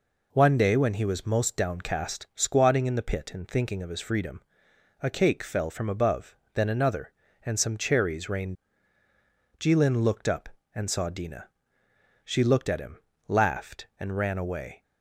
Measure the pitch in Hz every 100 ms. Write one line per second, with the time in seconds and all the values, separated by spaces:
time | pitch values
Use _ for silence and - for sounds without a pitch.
0 | _ _ _ 135 143 135 101 120 131 101
1 | 104 92 107 113 120 - 90 87 - 80
2 | - - - - - 135 131 131 127 123
3 | - 85 - 95 87 131 120 98 87 85
4 | - 113 87 - _ _ _ _ _ _
5 | 135 - 185 - - 98 80 - 110 101
6 | 117 73 - _ _ - 107 113 135 85
7 | - _ _ _ - 107 113 110 - 139
8 | 95 80 87 98 95 92 _ _ _ _
9 | _ _ _ _ _ _ 156 160 139 123
10 | 113 104 - 85 - - _ - 101 -
11 | 85 92 85 64 - _ _ _ _ _
12 | _ _ - - 120 127 - 80 65 -
13 | _ _ - 107 101 67 - - - _
14 | 98 98 101 95 90 85 62 - _ _